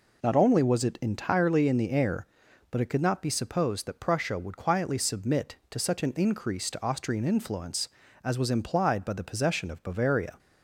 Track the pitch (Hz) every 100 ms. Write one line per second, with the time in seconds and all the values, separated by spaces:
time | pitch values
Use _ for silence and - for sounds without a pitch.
0 | _ _ 120 131 226 208 127 120 120 -
1 | 110 101 - 185 170 160 147 123 110 139
2 | 117 90 - _ _ _ _ 123 120 135
3 | 175 190 156 - 117 175 147 101 - -
4 | - 160 - 98 92 - - 180 180 131
5 | - 110 104 143 - - _ 127 - -
6 | 139 147 208 214 120 92 - - 117 135
7 | - 110 131 220 - 95 85 - - _
8 | - - 127 123 123 117 107 175 180 107
9 | 101 101 95 110 147 - 92 80 - 92
10 | 127 135 85 - _ _